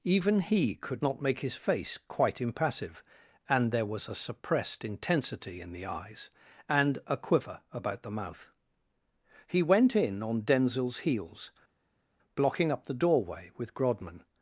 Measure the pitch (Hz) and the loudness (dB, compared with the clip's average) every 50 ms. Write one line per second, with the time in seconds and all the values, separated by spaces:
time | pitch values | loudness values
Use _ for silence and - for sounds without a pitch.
0 | _ 175 185 196 170 202 214 202 175 - 214 202 151 107 - - - - 131 - | _ 2 2 4 4 4 2 2 2 2 2 2 2 2 0 -4 -6 -8 -4 0
1 | 147 139 135 - 139 135 131 - - 127 - - - - 175 104 92 - - - | 0 -2 0 0 0 0 0 0 -2 -6 -6 -2 0 0 0 0 -2 -8 -12 -14
2 | _ _ - - 135 107 - - 127 117 113 - 160 147 - - - 85 85 - | _ _ 0 2 2 2 2 -2 -4 -4 0 0 0 0 0 -4 -8 -10 -10 -18
3 | _ _ - - - _ _ _ _ - 139 127 120 117 117 117 113 104 107 104 | _ _ -20 -20 -20 _ _ _ _ 2 2 2 4 2 2 0 0 -2 -4 -6
4 | - - 104 - - - 110 _ - - - - 101 - - - - 110 104 - | -6 -8 -8 -8 -8 -8 -10 _ -2 0 0 0 0 -4 -10 -8 -8 -8 -8 -6
5 | - - 175 151 120 - - - - 95 87 90 87 87 87 87 92 95 90 80 | -2 0 0 0 0 -2 -10 -10 -10 -12 -12 -10 -10 -10 -10 -8 -8 -8 -8 -8
6 | 92 104 110 - - - _ _ - - - - - - 151 143 143 143 135 139 | -10 -12 -16 -18 -18 -20 _ _ -20 -20 -20 -20 -4 0 2 2 4 2 0 -2
7 | - - 147 - - - 180 139 - - 92 - _ _ - 120 - 104 101 - | -2 -4 -4 -4 2 2 2 2 2 -2 -14 -14 _ _ -10 -4 -4 -4 -6 -4
8 | - 110 104 107 98 85 80 - - _ _ _ _ _ _ _ _ _ _ _ | -8 -8 -6 -6 -6 -8 -10 -14 -20 _ _ _ _ _ _ _ _ _ _ _
9 | _ _ _ _ _ _ - - - _ - 180 170 151 190 214 254 247 - 214 | _ _ _ _ _ _ -20 -20 -10 _ 0 2 4 6 6 6 6 6 6 4
10 | 170 104 98 101 107 110 117 113 107 - 139 131 131 123 110 131 127 123 123 - | 2 2 -2 -4 -4 -2 -2 -2 2 4 4 4 4 2 2 0 -4 -4 -4 -4
11 | - 170 131 107 87 - - - - - _ _ _ _ _ _ _ _ _ _ | -2 -2 -2 -2 -4 -8 -14 -18 -18 -18 _ _ _ _ _ _ _ _ _ _
12 | _ _ _ _ _ _ _ - 139 135 - - 170 156 143 - - - 135 123 | _ _ _ _ _ _ _ 0 2 2 2 2 2 2 2 -2 -2 -8 -2 2
13 | 165 175 165 131 98 85 82 82 90 - _ - 120 110 _ - 131 127 117 95 | 4 4 4 4 2 0 -8 -10 -12 -18 _ -10 -10 -10 _ 0 0 0 0 0
14 | 90 85 85 82 - _ _ _ | -6 -14 -14 -16 -20 _ _ _